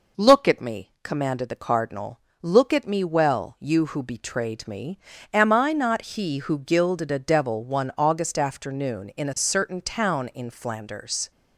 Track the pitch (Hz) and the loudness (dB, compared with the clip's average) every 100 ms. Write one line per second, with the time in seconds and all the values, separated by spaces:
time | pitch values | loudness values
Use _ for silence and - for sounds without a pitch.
0 | _ - 214 269 - - 123 107 - _ | _ 4 8 8 8 0 -4 -10 -14 _
1 | - 147 135 127 123 - - 117 113 101 | -8 -2 -2 -2 -6 -8 -2 0 0 -8
2 | 104 113 _ _ 170 196 262 294 - 202 | -12 -14 _ _ 4 4 6 -2 -2 -4
3 | 180 160 151 120 90 _ 135 160 156 151 | 0 4 4 2 -2 _ 0 0 0 -4
4 | 127 117 - 127 117 110 - 101 131 196 | -6 -10 -6 -4 -4 -6 -10 -10 -10 -12
5 | - - - 208 214 220 277 311 240 226 | -16 -20 -2 2 4 4 2 0 0 -2
6 | - - 185 139 139 151 135 170 175 180 | -6 -6 -4 -4 -2 -4 2 2 2 -2
7 | 151 139 135 156 131 110 120 135 131 - | -4 -4 2 2 2 -6 -2 -2 -2 0
8 | 151 160 165 - 139 - 139 135 139 110 | 0 0 -2 -2 -2 -4 -8 -4 -4 -6
9 | 101 - 143 135 - 190 - 180 - - | -10 -8 -6 -2 0 0 -2 -6 -8 -2
10 | 208 151 123 123 123 - 120 110 104 104 | -2 -2 -4 -10 -12 -10 -10 -8 -10 -14
11 | - - - _ _ | -8 -8 -8 _ _